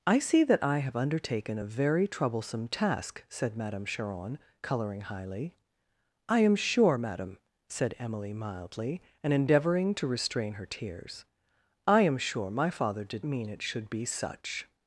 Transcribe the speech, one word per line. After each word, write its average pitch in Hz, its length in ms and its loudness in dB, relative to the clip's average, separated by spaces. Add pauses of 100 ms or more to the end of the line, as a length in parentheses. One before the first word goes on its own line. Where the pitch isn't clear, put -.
"I 202 100 6
see 320 280 6
that 247 180 4
I 143 160 2
have 135 160 -4
undertaken 120 640 -2
a 107 80 -4
very 143 420 2
troublesome 117 640 -2
task," - 580 -2
said 113 300 -4
Madame 104 260 -4
Cheron, 101 540 -6 (240)
colouring 104 400 -4
highly. 98 560 -8 (720)
"I 233 120 4
am 208 160 8
sure, 196 400 4
madam," 98 420 -6 (300)
said 117 300 -2
Emily 107 340 -6
mildly, 110 680 -6 (200)
and 147 120 2
endeavouring 160 600 4
to 147 120 -2
restrain 117 460 -2
her 98 120 -10
tears, - 600 -10 (600)
"I 214 160 8
am 147 160 6
sure 104 320 -4
my 143 200 0
father 104 340 -2
did 107 220 -8
mean 127 260 -4
it - 120 -10
should 110 280 -6
be 113 160 -4
such. - 600 -8 (180)